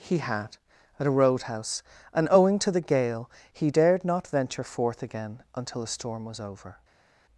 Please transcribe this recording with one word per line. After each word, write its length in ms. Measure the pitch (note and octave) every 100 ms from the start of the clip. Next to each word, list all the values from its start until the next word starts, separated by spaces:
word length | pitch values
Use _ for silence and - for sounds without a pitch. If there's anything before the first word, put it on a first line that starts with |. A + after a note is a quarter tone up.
He 140 | - E3+
had 400 | B2 G#2+ A2 - _ _ _ _
at 60 |
a 60 | C#3
roadhouse, 720 | C3+ C3 B2+ - A2 A2 - _ - -
and 160 | D#3+ D#3+
owing 260 | F#3+ F#3 G3+
to 120 | G3+
the 100 | F3+
gale 480 | D#3 C#3 A#2+ A2+ A#2+ - _
he 160 | - D#3
dared 380 | D#3 E3 F#3
not 220 | F3+ F3 -
venture 360 | C#3+ B2+ -
forth 400 | C3 - A#2+ A2+
again 400 | B2 A2+ A2 A#2 _
until 260 | - B2+ B2
the 60 | A2+
storm 360 | - B2 A2+
was 160 | A2 A2
over. 400 | G#2 F#2+ F#2 - _ _ _ _ _